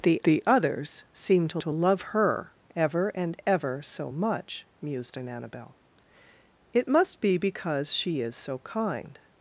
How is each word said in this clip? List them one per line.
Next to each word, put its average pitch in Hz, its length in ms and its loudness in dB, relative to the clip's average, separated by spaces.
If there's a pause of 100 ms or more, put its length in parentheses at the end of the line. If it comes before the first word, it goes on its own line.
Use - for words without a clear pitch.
"The 165 200 2
the 160 220 4
others 151 680 0
seem 175 360 2
to 170 100 -4
to 160 100 -4
love 175 320 2
her 180 520 0 (220)
ever 170 340 2
and 175 360 -4
ever 147 360 0
so 143 280 -8
much!" 165 580 -4 (160)
mused 135 360 -6 (100)
Annabel. 120 480 -12 (960)
"It 240 140 2
must 311 320 4
be 190 180 4
because 160 560 -2
she 160 280 -2
is 117 140 -4
so 131 240 -6
kind." 185 600 -6 (200)